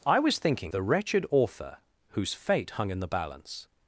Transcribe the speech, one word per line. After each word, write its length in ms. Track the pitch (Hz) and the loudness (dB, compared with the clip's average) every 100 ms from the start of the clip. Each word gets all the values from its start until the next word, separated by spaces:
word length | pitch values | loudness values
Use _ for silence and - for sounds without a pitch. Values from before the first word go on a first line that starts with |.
I 120 | - 208 | 4 4
was 220 | 311 - | 4 0
thinking 340 | 170 123 85 | 0 -2 -2
the 120 | 95 | -4
wretched 440 | 95 170 208 202 - | 0 0 2 -2 4
author 460 | 139 117 - 69 - _ _ _ | 4 4 -2 -14 -14 _ _ _
whose 220 | - 95 | -4 -4
fate 400 | - - 185 92 | -4 0 0 0
hung 180 | - 104 | -4 -4
in 100 | 92 | -2
the 80 | 92 | -2
balance. 580 | 92 78 69 - - - _ | -2 -4 -10 -14 -16 -16 _